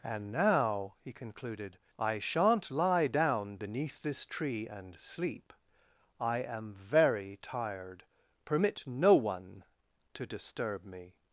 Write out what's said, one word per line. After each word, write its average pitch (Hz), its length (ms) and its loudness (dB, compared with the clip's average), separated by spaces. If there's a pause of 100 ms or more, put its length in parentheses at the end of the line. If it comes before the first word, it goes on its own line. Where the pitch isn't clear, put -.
"And 104 280 -6
now," 117 720 2
he 127 100 -12
concluded, 107 640 -8 (220)
"I 110 180 0
shan't 196 540 2
lie 170 360 2
down 117 500 0
beneath 107 440 -6
this 147 240 -6
tree 117 420 -4
and 92 320 -12
sleep. - 540 -8 (680)
I 117 200 0
am 113 340 -6
very 101 680 4
tired. 95 600 -6 (420)
Permit 170 420 2
no 151 280 8
one 95 500 0 (480)
to 131 120 -8
disturb 104 600 -4
me." 92 300 -12 (180)